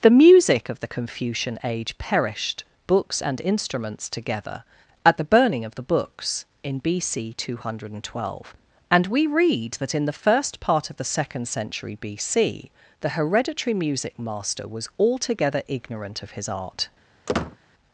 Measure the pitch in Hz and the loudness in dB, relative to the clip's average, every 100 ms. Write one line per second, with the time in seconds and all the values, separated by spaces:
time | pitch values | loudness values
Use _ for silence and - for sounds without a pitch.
0 | 226 247 330 370 - 123 - 117 123 - | 8 10 10 10 8 0 0 -10 -8 -6
1 | 120 - 120 113 - 113 123 117 113 - | -8 -4 -4 -4 -6 -4 -4 -4 -6 -10
2 | - 190 113 104 - - - _ - 185 | -2 0 0 -4 -6 -8 -14 _ 2 2
3 | - - 147 131 185 208 - 131 110 107 | 2 -4 -4 -2 0 -2 -2 -6 -6 -8
4 | - - 117 110 98 98 - _ _ _ | -8 -8 -4 -6 -6 -12 -14 _ _ _
5 | 170 160 156 226 254 127 110 - 127 160 | 4 4 4 6 6 0 -4 -8 0 0
6 | - - - - - _ 143 135 165 180 | 0 -8 -8 -8 -10 _ -6 -2 -2 -2
7 | - 135 113 113 - 120 117 110 107 107 | -2 -6 -6 -8 -8 -6 -6 -8 -8 -10
8 | - 120 101 98 - - _ _ _ 175 | -10 -6 -6 -6 -14 -20 _ _ _ 2
9 | 180 247 311 302 349 156 113 - 135 151 | 2 0 0 2 2 0 -4 -6 -4 -2
10 | 147 - 208 240 277 - - 156 - - | -2 0 2 2 0 -6 0 0 0 -8
11 | - - 143 131 120 - 110 - 104 104 | -4 -4 -4 -6 -6 -6 -6 -8 -10 -8
12 | 107 104 - 226 185 107 127 _ _ _ | -10 -8 -2 0 0 -2 -16 _ _ _
13 | 151 151 151 208 262 302 247 208 156 135 | -4 -2 0 0 0 -4 -2 0 0 -2
14 | - - 113 107 101 - 101 110 - - | -4 -6 -6 -6 -6 -8 -8 -10 -10 2
15 | 220 254 - 226 143 - - 135 - 110 | 2 2 -2 0 0 0 -4 -8 -6 -8
16 | 101 104 - - 101 95 92 - - _ | -8 -10 -10 -10 -6 -6 -8 -8 -8 _
17 | _ _ - - - - _ _ _ | _ _ -4 -4 -4 -12 _ _ _